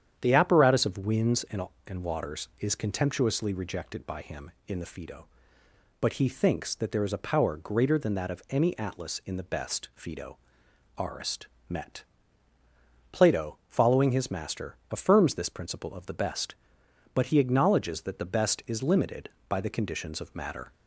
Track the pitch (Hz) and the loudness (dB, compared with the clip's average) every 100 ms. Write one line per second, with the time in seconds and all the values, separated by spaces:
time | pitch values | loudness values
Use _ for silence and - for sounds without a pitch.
0 | _ _ 127 135 - 170 135 131 104 101 | _ _ 4 4 6 8 8 6 0 -2
1 | 98 110 113 120 - 104 92 _ - 92 | 0 2 2 0 -2 -6 -6 _ -10 -6
2 | 90 80 73 76 - _ 104 - 104 - | -4 -4 -6 -8 -12 _ -6 -2 -4 0
3 | 139 - 120 - 104 92 90 90 - - | 0 2 0 0 -4 -4 -4 -6 -6 -10
4 | 64 76 - 73 73 _ - 92 85 - | -8 -10 -10 -14 -14 _ -8 -6 -6 -12
5 | 76 69 - _ _ _ _ _ _ _ | -14 -14 -20 _ _ _ _ _ _ _
6 | - - 131 - 196 92 - - 110 107 | -2 2 0 4 2 2 -4 -6 -2 0
7 | 101 101 - 151 110 76 - 104 135 156 | 0 -2 0 2 2 -2 -2 0 2 2
8 | 113 98 90 90 - 139 170 - 104 - | 0 -2 -2 -6 -4 0 0 -2 -8 -6
9 | 80 - - 92 90 78 65 - - - | -10 -8 -6 -8 -4 -6 -4 -8 -10 -12
10 | 87 73 67 - _ _ _ _ _ - | -10 -10 -12 -16 _ _ _ _ _ -8
11 | 92 - - - - _ _ 85 - - | -6 -6 -8 -8 -12 _ _ -8 -8 -18
12 | - _ _ _ _ _ _ _ _ _ | -20 _ _ _ _ _ _ _ _ _
13 | _ - 180 87 76 - _ - 117 131 | _ 6 6 6 -4 -12 _ 2 4 6
14 | 139 127 127 87 78 - 78 - _ 104 | 4 0 -2 -6 -8 -8 -10 -12 _ -4
15 | - 208 170 - 87 - 85 - 85 92 | 4 6 6 0 -8 -8 -10 -8 -8 -10
16 | - 82 95 - - - _ _ _ _ | -10 -4 -4 -4 -10 -12 _ _ _ _
17 | _ - 123 151 127 131 165 175 92 80 | _ -2 4 4 4 4 4 4 0 -6
18 | - - 92 110 104 - - 113 139 185 | -8 -6 -2 0 0 -2 -4 -4 2 2
19 | 104 - - _ _ 95 101 - 98 80 | 2 -6 -12 _ _ -2 -2 -2 -4 -4
20 | 82 78 78 87 71 71 62 _ | -8 -10 -10 -8 -8 -10 -14 _